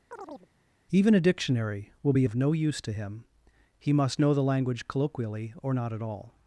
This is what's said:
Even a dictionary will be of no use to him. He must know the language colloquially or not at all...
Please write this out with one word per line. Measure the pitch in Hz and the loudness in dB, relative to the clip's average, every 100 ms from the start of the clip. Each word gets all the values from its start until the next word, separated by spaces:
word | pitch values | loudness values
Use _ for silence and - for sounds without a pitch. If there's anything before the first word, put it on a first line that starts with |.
| _ 427 370 285 - _ _ _ _ | _ -18 -16 -16 -20 _ _ _ _
Even | 180 202 | 4 6
a | 208 | 6
dictionary | 170 180 - 123 110 101 104 _ | 4 0 0 0 0 -6 -10 _
will | 143 | 2
be | 135 | 2
of | 127 | 2
no | 117 139 | 2 0
use | 160 156 - | 0 -2 -2
to | - | -6
him. | 104 101 110 - _ _ _ _ _ | -6 -8 -12 -18 _ _ _ _ _
He | - | 0
must | 147 135 - | 2 2 2
know | 147 | 2
the | 143 | 4
language | 135 135 127 120 - | 2 2 0 -4 -4
colloquially | 135 147 - 113 107 113 117 | -2 -2 -4 -6 -6 -10 -8
or | 135 | -4
not | 131 117 | -2 -2
at | 110 | -6
all... | 113 101 104 _ | -8 -10 -14 _